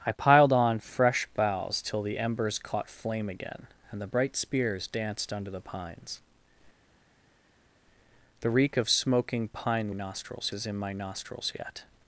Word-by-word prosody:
I 115 - +1
piled 140 +4 +8
on 120 -3 +4
fresh 125 +3 +2
boughs 105 -3 0
till 105 - -3
the 105 +1 -4
embers 115 -2 -1
caught - - -6
flame 110 -2 -5
again 95 0 -11 0.2
and 105 - -9
the 100 - -7
bright 130 +6 0
spears 110 -9 -1
danced 110 -2 -4
under 100 -1 -7
the 95 -1 -9
pines. 90 -2 -11 2.2
The 115 - +1
reek 135 +4 +3
of 120 -3 +1
smoking 125 -3 +3
pine 115 -3 -2
nostrils 95 -1 -6
is 100 +3 -6
in 105 -1 -5
my 100 -1 -5
nostrils 95 -1 -6
yet. - - -11
110 Hz, 150 wpm, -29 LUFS, 100-120 Hz, 2.2 s, piled